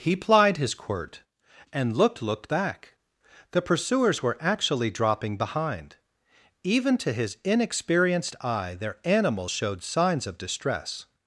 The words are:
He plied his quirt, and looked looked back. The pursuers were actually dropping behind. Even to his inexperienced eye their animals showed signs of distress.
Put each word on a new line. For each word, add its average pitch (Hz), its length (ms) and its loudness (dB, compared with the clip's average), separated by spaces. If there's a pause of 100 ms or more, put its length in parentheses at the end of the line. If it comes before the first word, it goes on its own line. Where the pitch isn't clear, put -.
He 170 140 2
plied 208 420 6
his 135 160 -2
quirt, - 480 -8 (520)
and 120 240 0
looked 226 240 4
looked 107 260 -4
back. 165 480 -4 (560)
The 175 100 2
pursuers 196 640 2
were 120 160 0
actually 151 520 0
dropping 107 440 0
behind. 104 640 -6 (640)
Even 247 360 2
to - 120 -2
his 110 320 -2
inexperienced 180 960 0
eye 98 380 -4
their 107 260 -6
animals 165 480 0
showed 101 320 -4
signs 165 460 0
of 87 100 -10
distress. - 720 -6 (180)